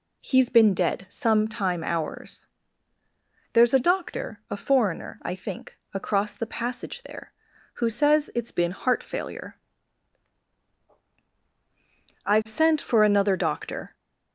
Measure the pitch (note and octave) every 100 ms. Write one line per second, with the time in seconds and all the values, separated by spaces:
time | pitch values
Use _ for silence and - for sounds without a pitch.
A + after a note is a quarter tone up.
0 | _ _ - C4 B3 A#3 A3 F3 E3 -
1 | - - A#3 G#3+ G#3+ - G3 F3 - E3+
2 | D3+ - - - _ _ _ _ _ _
3 | _ _ _ _ _ A3+ A#3+ C4 D4+ F#4+
4 | - - - G#3 _ G#3 - C4+ G#3 E3
5 | - - - F#3 - F3 - _ _ G3
6 | - G3+ G#3 - - - A#3+ B3 - -
7 | - - - _ _ _ _ - A#3 -
8 | D4 D4+ C#4+ - A3+ - F3 F#3+ - A#3+
9 | - B2+ C#2+ - G3+ - _ _ _ _
10 | _ _ _ _ _ _ _ _ _ _
11 | _ _ _ _ _ _ _ _ _ _
12 | _ _ - G#3+ A3 - D#4+ D#4 - A3+
13 | G#3+ G3+ G3 F#3 E3 D3+ - - F#3+ _
14 | _ _ _